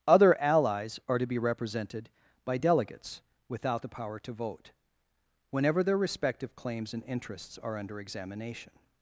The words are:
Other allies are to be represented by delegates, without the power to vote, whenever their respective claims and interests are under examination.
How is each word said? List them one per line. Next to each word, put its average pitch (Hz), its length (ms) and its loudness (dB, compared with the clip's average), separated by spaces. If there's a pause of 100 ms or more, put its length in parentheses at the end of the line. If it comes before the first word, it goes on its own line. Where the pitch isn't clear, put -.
Other 185 340 10
allies 117 680 2
are 127 120 2
to 123 80 0
be 120 100 -2
represented 113 720 -4 (340)
by 131 140 -2
delegates, 143 680 0 (260)
without 120 360 -4
the 120 80 -12
power 107 300 -10
to - 120 -12
vote, 110 400 -10 (800)
whenever 147 300 2
their 196 160 0
respective 147 580 -4
claims 113 380 -8
and 117 120 -8
interests 120 520 -8
are 110 200 -8
under 104 220 -8
examination. 101 720 -10 (300)